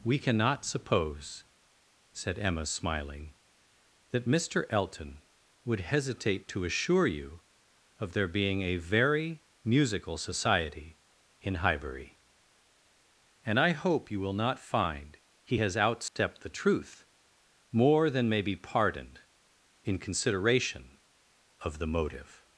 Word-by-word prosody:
"We 125 +4 +2
cannot 125 0 +2
suppose," 75 -2 -2 0.7
said - - -5
Emma, 85 -6 -1
smiling, 75 -1 -4 0.7
"that 125 -1 -2
Mister 165 +7 +2
Elton 85 -8 -3 0.4
would 115 -5 -3
hesitate 125 -9 0
to 100 - -5
assure 175 - +3
you 75 - -4 0.6
of 85 - -7
there 100 -2 +1
being 100 +2 0
a 90 0 -1
very 145 - +2 0.2
musical 120 - +2
society 75 0 0 0.4
in 95 - -4
Highbury; 90 - -2 1.3
and - - +3
I 175 - +6
hope 170 +2 0
you 105 - -4
will 95 0 -3
not 115 +6 0
find 75 -7 -3 0.2
he - - 0
has - - +1
outstepped - - +1
the - - -12
truth - - -1 0.7
more 150 +7 +6
than 125 -5 +1
may 110 -1 +3
be 100 -1 -2
pardoned, 65 -6 -1 0.6
in - - -2
consideration 95 - +1 0.6
of 75 -4 -7
the 85 - -4
motive." 80 -2 -5
100 Hz, 120 wpm, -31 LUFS, 80-125 Hz, 1.3 s, I